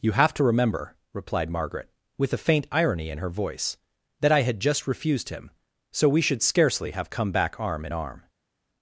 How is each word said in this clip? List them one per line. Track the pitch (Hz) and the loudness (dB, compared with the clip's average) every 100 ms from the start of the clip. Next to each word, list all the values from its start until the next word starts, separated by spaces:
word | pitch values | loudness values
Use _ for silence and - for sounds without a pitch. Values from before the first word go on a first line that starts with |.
"You | 110 | 0
have | 98 147 | 2 2
to | - | 4
remember," | 131 117 123 82 73 _ _ | 2 4 2 0 -8 _ _
replied | 101 - 92 80 | -12 -4 -2 0
Margaret, | 85 78 76 - _ _ - | -2 -4 -6 -12 _ _ -4
with | 135 | -2
a | 120 - | 0 2
faint | 151 - | 0 0
irony | 156 165 85 80 | 0 0 0 -4
in | 76 | -4
her | 90 | -4
voice, | 90 92 67 - - _ _ _ _ | -2 -4 -4 -8 -10 _ _ _ _
"that | 147 | 2
I | 151 | 4
had | 123 110 | 2 0
just | 131 147 - | 0 0 -4
refused | 123 156 139 - | -4 -2 -2 -4
him, | - - _ _ _ _ | -12 -12 _ _ _ _
so | - 147 | 2 4
we | 151 | 4
should | 156 127 | 2 0
scarcely | - - 147 - 78 | 2 4 4 2 -4
have | 82 87 | -6 -6
come | - 104 | -2 0
back | 92 85 - | 2 0 -2
arm | 107 78 | -4 -4
in | 80 | -4
arm. | 82 73 58 _ _ _ _ _ _ | -6 -6 -10 _ _ _ _ _ _